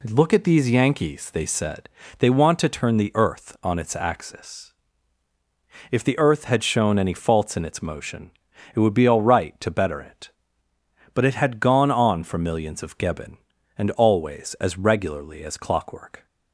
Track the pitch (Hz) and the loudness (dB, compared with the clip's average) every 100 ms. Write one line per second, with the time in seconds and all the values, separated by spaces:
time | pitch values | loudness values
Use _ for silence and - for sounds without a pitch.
0 | 110 113 160 208 180 160 127 123 135 143 | 0 2 4 2 4 2 4 4 2 0
1 | 80 69 - 82 82 - 80 73 - _ | -6 -8 -10 -8 -6 -6 -6 -8 -18 _
2 | - - 123 131 151 170 151 - 120 110 | -20 0 2 4 4 2 -2 -2 0 2
3 | 104 107 101 - - - 92 85 80 80 | 0 2 0 0 -18 -8 -4 -4 -6 -6
4 | 85 82 - - - - - _ _ _ | -6 -6 -14 -20 -20 -20 -20 _ _ _
5 | _ _ _ _ _ _ _ - - 120 | _ _ _ _ _ _ _ -20 -6 -2
6 | - 131 151 151 - 120 - 120 107 101 | -2 2 2 2 0 -2 0 0 2 2
7 | 95 85 - 110 101 - 80 - 82 76 | 0 -2 2 2 0 -6 -8 -8 -10 -10
8 | - - 87 _ _ _ - - 110 104 | -12 -16 -18 _ _ _ -8 0 2 4
9 | 123 113 107 120 78 _ - 82 95 73 | 4 4 4 4 2 _ -6 -2 -2 -4
10 | - _ - _ _ _ _ _ _ _ | -12 _ -20 _ _ _ _ _ _ _
11 | _ - 131 127 139 110 123 131 143 120 | _ 0 0 0 -2 0 2 4 2 2
12 | 117 87 82 85 85 82 78 78 78 - | 2 0 -4 -4 -2 -4 -6 -10 -14 -4
13 | 92 82 - - _ _ _ - 101 - | -4 -4 -10 -20 _ _ _ -6 -4 2
14 | 113 95 76 71 - - 95 87 101 110 | 4 4 -2 -12 -16 -6 -6 0 0 0
15 | 90 73 73 78 78 - - 82 - - | -2 -10 -14 -14 -14 -14 -4 -4 -4 -18
16 | - - _ _ _ | -18 -20 _ _ _